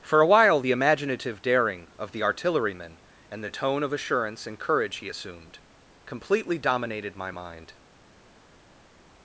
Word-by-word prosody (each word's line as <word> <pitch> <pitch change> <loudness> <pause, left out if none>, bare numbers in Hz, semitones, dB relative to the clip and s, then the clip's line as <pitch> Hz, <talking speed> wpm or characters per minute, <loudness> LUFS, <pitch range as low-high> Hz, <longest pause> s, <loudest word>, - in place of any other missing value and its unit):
For 155 - +3
a 155 - +7
while 205 -6 +7
the 130 -1 -1
imaginative 130 -5 0
daring 110 -9 +1
of 105 -2 -10
the 110 -2 -6
artilleryman, 100 - -2 0.3
and 105 +1 -11
the 105 - -7
tone 135 +2 -2
of 145 0 -3
assurance 115 -6 -3
and 110 -1 -12
courage - - -1
he - - -10
assumed, 85 -2 -13 0.5
completely 200 -4 -2
dominated 110 -7 -3
my 95 0 -8
mind. 85 -3 -15
115 Hz, 145 wpm, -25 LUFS, 100-145 Hz, 0.5 s, a